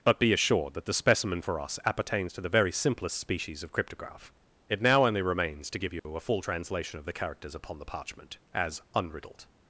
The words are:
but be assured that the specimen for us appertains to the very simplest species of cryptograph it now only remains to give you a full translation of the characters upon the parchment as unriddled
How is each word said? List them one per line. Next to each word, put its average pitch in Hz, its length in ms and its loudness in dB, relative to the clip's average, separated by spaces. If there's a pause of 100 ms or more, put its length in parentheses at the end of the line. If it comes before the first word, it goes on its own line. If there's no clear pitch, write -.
but - 160 6
be 117 140 6
assured 85 400 2
that 95 120 -8
the 101 80 -2
specimen 101 480 2
for 85 180 -2
us 71 260 -6
appertains 101 480 -2
to - 80 -10
the 90 80 -4
very 101 220 4
simplest - 480 -2
species 85 440 -6
of 80 80 -12
cryptograph - 600 -6 (360)
it 104 140 0
now 131 240 8
only 104 160 4
remains 87 480 0
to - 100 -6
give 87 140 -4
you 80 240 -8
a 82 40 -4
full 104 220 0
translation 87 600 -4
of 73 60 -14
the 87 80 -6
characters 76 420 -8
upon 78 240 -10
the 71 60 -12
parchment - 520 -12 (160)
as 82 280 -2 (120)
unriddled 80 520 -4 (240)